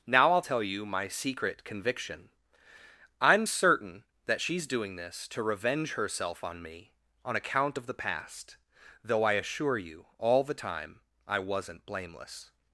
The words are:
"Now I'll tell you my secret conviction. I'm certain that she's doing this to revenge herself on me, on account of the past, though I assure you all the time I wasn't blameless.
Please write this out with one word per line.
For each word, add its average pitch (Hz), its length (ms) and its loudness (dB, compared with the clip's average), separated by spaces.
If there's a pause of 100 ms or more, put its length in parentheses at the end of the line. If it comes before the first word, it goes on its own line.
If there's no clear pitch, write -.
"Now 131 260 8
I'll 180 100 6
tell 120 240 0
you 101 220 -4
my 98 220 -2
secret - 560 -4
conviction. 98 640 -6 (920)
I'm 202 280 8
certain 110 580 2 (220)
that 110 160 0
she's 165 260 -4
doing 107 280 -4
this 87 340 -12
to - 120 -6
revenge 113 520 0
herself 95 500 -4
on 87 180 -8
me, 82 320 -16 (320)
on 123 100 -4
account 135 440 0
of 120 100 -8
the 120 80 -8
past, - 640 -8 (460)
though 110 200 2
I 107 100 4
assure 120 460 0
you 82 280 -12 (120)
all 123 240 6
the 139 120 -4
time 85 460 -8 (260)
I 101 120 0
wasn't 95 480 -4
blameless. 90 640 -10 (240)